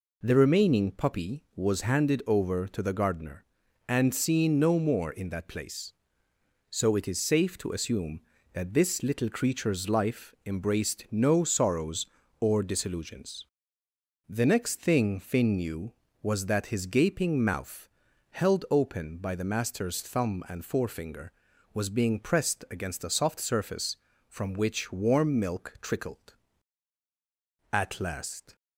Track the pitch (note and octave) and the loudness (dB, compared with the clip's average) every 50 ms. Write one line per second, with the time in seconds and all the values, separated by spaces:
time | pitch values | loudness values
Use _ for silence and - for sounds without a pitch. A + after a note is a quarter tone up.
0 | _ _ _ _ - A2+ B2+ C3 C#3 C#3 D#3+ G3 G#3+ F#3 C3 G#2 G2 F#2+ - - | _ _ _ _ 0 4 6 6 8 6 6 6 6 6 6 4 2 0 -2 -2
1 | - C#3 - - E2+ F2+ B2 D3+ _ _ _ - F#2 G2+ G2 - - G#2+ C3 D3 | -2 -2 -2 -2 -6 -6 -8 -10 _ _ _ -2 0 0 0 0 0 0 2 2
2 | D3+ C#3+ C#3 C3 - - G#2+ G#2 F#2+ F2+ F#2 F2+ F#2 G2+ - - F#2+ G2+ F#2+ G2 | 2 2 0 0 2 2 2 2 4 2 0 -2 -2 -4 -6 -4 -2 -2 0 0
3 | G2+ G2 F2+ D#2+ D2+ D2+ C#2+ - _ _ _ _ _ _ _ _ _ - B2 B2+ | 0 0 -2 -4 -8 -12 -14 -16 _ _ _ _ _ _ _ _ _ 0 2 4
4 | B2+ C3 B2+ - - - D#3+ D#3+ D#3+ D#3+ D#3 C#3 D3+ E3 E3+ E3 D#3+ D3+ C3+ F#2+ | 4 2 2 0 0 2 2 2 4 4 4 4 4 4 4 2 2 2 0 0
5 | E2+ D2+ - - F#2+ F2 E2 F2 - - - E2 C#2+ - - - - - _ _ | 0 -4 -6 -6 -8 -6 -6 -8 -8 -8 -10 -10 -10 -10 -12 -12 -12 -14 _ _
6 | _ _ _ _ _ _ _ _ _ _ _ _ _ _ - - A#2+ A2 G#2+ G2+ | _ _ _ _ _ _ _ _ _ _ _ _ _ _ -4 2 2 4 2 2
7 | - G2+ F2+ - - - D#3 D#3 F3+ F3+ - - - - - - - - A#2+ G#2 | 0 -2 -4 -4 0 2 4 2 2 2 -2 -8 -8 -6 -4 -4 -2 0 0 0
8 | F2 D2+ D#2 E2 _ _ _ _ _ _ _ F#2 F2+ F2+ G#2 C#3+ F3+ F3+ - - | 0 -4 -6 -10 _ _ _ _ _ _ _ -8 -6 0 2 2 2 2 0 -2
9 | - B2+ D3 - B2 A2 - - - B2+ C3 - - A2+ G2 F2+ F#2 G2 G#2+ A2+ | -2 -2 -2 0 -2 -4 -2 0 0 0 0 0 -2 -2 -2 -2 -2 0 2 2
10 | C3 C#3+ - - - - _ _ _ G2 G2 F#2+ F2 G#2 G#2 G#2+ G#2+ - - - | 2 0 -2 -6 -16 -20 _ _ _ -6 -6 -2 0 2 2 2 2 0 -4 -6
11 | - _ - G#2+ B2 C#3+ D#3+ E3+ E3+ - - - C3 G2+ F2 E2 D#2 D#2 E2 - | -8 _ 0 2 4 4 4 4 2 0 2 2 2 2 2 0 -4 -6 -6 -8
12 | - _ _ _ _ _ _ _ A2+ G#2+ G#2+ G#2+ G2 F2+ G2 - - G2 F2+ E2+ | -8 _ _ _ _ _ _ _ 2 2 4 2 2 0 -2 -4 -4 -4 -6 -6
13 | D#2+ - - C2+ C#2 - - - - _ _ _ _ _ _ _ _ _ _ _ | -8 -8 -14 -16 -16 -16 -16 -16 -18 _ _ _ _ _ _ _ _ _ _ _
14 | _ _ _ _ _ - G2 A2 A#2+ C#3 G#3 A#3 - - - - - F3 E3+ C#3+ | _ _ _ _ _ -8 0 2 4 4 4 4 2 -4 -8 -2 0 2 4 4
15 | A2 G2+ G2 F#2 - - - B2+ A#2+ A2+ G#2 F#2 F2 D#2+ D#2+ D#2+ F#2 B2 _ _ | 4 2 0 -4 -4 0 2 4 4 4 2 2 0 -2 -4 -6 -8 -10 _ _
16 | _ _ _ _ - G#2+ G#2+ G2 G2 F#2+ G#2+ G2+ - - A#2 G2 F2+ F#2 G2 B2 | _ _ _ _ -2 -2 -2 -2 0 0 0 -2 0 -2 -4 -4 -4 0 2 2
17 | D#3+ G3 G3 - F#3 F3 D#3+ C3+ A#2 G#2 F2 C#2 C2 - - - - _ _ _ | 2 2 2 -2 -2 0 0 2 0 0 -2 -2 -6 -14 -18 -20 -20 _ _ _
18 | _ _ _ _ _ _ - - E3+ F#3+ G3 F#3 - - C#3+ D3 C3+ - - F#2+ | _ _ _ _ _ _ -4 0 2 2 2 2 2 2 2 2 2 2 -2 -8
19 | D#2+ D#2 E2 F2 F#2+ F#2+ F#2 F2 F#2 F#2+ G#2 A2+ A#2+ - - - G2+ F2+ E2+ - | -8 -8 -8 -6 -6 -6 -4 -2 -2 -2 -2 -2 -2 -4 -6 -6 -6 -4 -6 -8
20 | - - - B2+ B2 A2+ G2 F#2 E2 - F2+ F2 - - - C3+ B2 A2 - - | -10 -4 -2 0 0 0 -2 -4 -6 -8 -10 -12 -8 -2 0 0 0 0 -4 -8
21 | E2 D#2+ D2+ D2 D2 - _ _ _ _ _ _ _ _ _ G#2+ G#2 G2+ G2+ A#2+ | -10 -10 -10 -12 -14 -16 _ _ _ _ _ _ _ _ _ -4 -4 -2 0 2
22 | A#2+ A#2 A2 G2+ - - - E3 - - - _ - _ F#2+ F2 F#2+ F#2+ F2+ - | 2 2 2 0 -2 0 0 0 2 0 -6 _ -10 _ -8 -6 -6 -6 -6 -8
23 | - E2+ - - D3 D#3+ - - - - B2 A2 G2 - - - - - - _ | -6 -4 -2 0 0 0 -2 -4 -4 -2 -2 -2 -2 -4 -8 -6 -6 -8 -8 _
24 | _ _ _ _ _ _ - - G#2 F#2+ F#2+ G2 G#2+ A2 - - - - F#2+ F#2 | _ _ _ _ _ _ -8 -6 -6 -6 -2 0 0 0 0 -4 -8 -8 -6 -2
25 | G2+ A2+ B2+ D3 D#3 D3+ C#3+ A#2+ G2+ F2+ F2 - _ - _ - - - A#2 A2 | 2 4 4 4 4 2 2 2 0 0 -2 -6 _ -14 _ -14 -6 -4 -4 -4
26 | - - - _ _ - _ _ _ _ _ _ _ _ _ _ _ _ _ _ | -4 -12 -12 _ _ -20 _ _ _ _ _ _ _ _ _ _ _ _ _ _
27 | _ _ _ _ _ _ _ _ _ _ _ _ _ _ - G#2 G2 - - - | _ _ _ _ _ _ _ _ _ _ _ _ _ _ -2 -2 -2 -2 -6 -6
28 | F#2+ F2 D#2 - - - - - _ - - _ _ _ _ | -6 -6 -6 -8 -10 -12 -12 -14 _ -20 -20 _ _ _ _